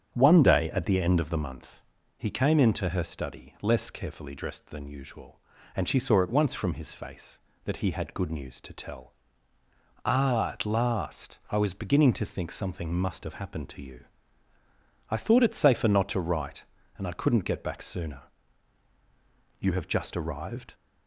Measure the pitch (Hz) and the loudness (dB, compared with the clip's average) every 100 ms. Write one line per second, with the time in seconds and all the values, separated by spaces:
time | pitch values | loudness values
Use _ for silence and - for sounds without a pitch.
0 | _ 117 139 175 104 73 78 - 82 92 | _ 4 8 8 8 6 2 -2 0 2
1 | 87 87 78 80 69 65 - - _ _ | 4 4 2 -2 -2 -8 -18 -20 _ _
2 | _ _ 104 - 139 156 120 95 92 87 | _ _ -6 0 2 6 4 4 0 -2
3 | 85 - 73 67 - _ 104 113 - - | -2 -4 -8 -8 -20 _ 0 2 0 -8
4 | 82 - 69 69 78 - - 73 71 71 | -10 -8 -12 -8 -8 -8 -12 -10 -10 -10
5 | 67 - 65 _ _ _ - - 92 131 | -12 -16 -18 _ _ _ -10 -4 0 0
6 | - 101 90 123 151 - 95 71 78 - | 2 2 4 0 0 -2 -4 -4 -8 -10
7 | 67 67 - - _ _ - - 101 85 | -14 -14 -16 -18 _ _ -10 -2 -2 -2
8 | 82 - 87 78 67 - - - - 67 | -6 -4 -4 -4 -8 -14 -14 -12 -12 -14
9 | 64 _ _ _ _ _ _ _ _ _ | -16 _ _ _ _ _ _ _ _ _
10 | - 131 135 120 87 - 104 110 123 113 | -2 0 2 2 0 -2 -2 0 0 0
11 | 73 - - - - 107 104 90 98 143 | -4 -10 -16 -18 -4 0 0 -2 0 6
12 | 143 - 104 - 85 - 98 90 82 87 | 6 4 -4 -4 -6 -4 -6 -4 -4 -2
13 | 95 - 82 - - 80 71 - 67 64 | -2 -4 -10 -8 -8 -8 -8 -10 -12 -14
14 | - _ _ _ _ _ _ _ _ _ | -20 _ _ _ _ _ _ _ _ _
15 | _ 98 - 240 233 - 143 120 107 101 | _ -4 4 4 4 4 4 4 4 4
16 | 95 98 85 82 69 - - _ _ - | 2 -2 0 -2 -4 -12 -20 _ _ -8
17 | 95 - 143 117 - 85 82 - - 92 | -8 -2 0 2 0 -4 -4 -8 -8 -6
18 | 80 67 - _ _ _ _ _ _ _ | -6 -8 -18 _ _ _ _ _ _ _
19 | _ _ _ _ _ _ 95 87 - 101 | _ _ _ _ _ _ 0 0 -2 -4
20 | - - 78 73 85 120 - - _ _ | -2 -6 -6 -6 -8 -10 -12 -20 _ _